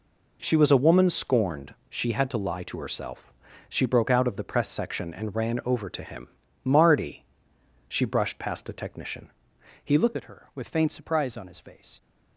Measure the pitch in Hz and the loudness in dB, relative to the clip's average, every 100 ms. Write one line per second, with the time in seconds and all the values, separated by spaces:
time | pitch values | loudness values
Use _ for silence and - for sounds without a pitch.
0 | _ _ _ _ - 156 151 139 147 180 | _ _ _ _ 0 4 6 6 6 6
1 | 185 - - 123 95 73 69 - _ - | 4 2 2 2 2 -4 -10 -18 _ -6
2 | 120 107 135 110 98 87 92 82 71 - | -4 -2 -2 -2 -2 -4 -8 -8 -6 -6
3 | 65 65 - _ - - - - 127 123 | -6 -10 -18 _ -20 -20 -8 -2 2 2
4 | 113 123 127 101 - 120 120 - 92 - | 4 2 2 -4 -2 -2 0 -2 -4 -6
5 | 85 82 107 110 113 117 123 123 98 - | -8 -6 -6 -2 -2 -2 -2 -2 -4 -10
6 | - 64 62 _ _ _ 131 147 165 139 | -10 -12 -14 _ _ _ 2 4 6 4
7 | 78 - _ _ _ _ _ _ _ - | 0 -10 _ _ _ _ _ _ _ -2
8 | 117 117 104 - - 87 - - 95 - | 0 0 -2 -4 -6 -4 -6 -8 -10 -10
9 | 78 - 85 _ _ _ - - - 147 | -10 -12 -14 _ _ _ -20 -20 0 2
10 | 226 143 - 101 - - 117 165 160 - | 2 -2 -10 -20 -16 -12 -4 0 0 -2
11 | - 160 135 113 92 92 - - - - | -2 -2 -2 -6 -12 -16 -20 -20 -20 -20
12 | _ _ _ | _ _ _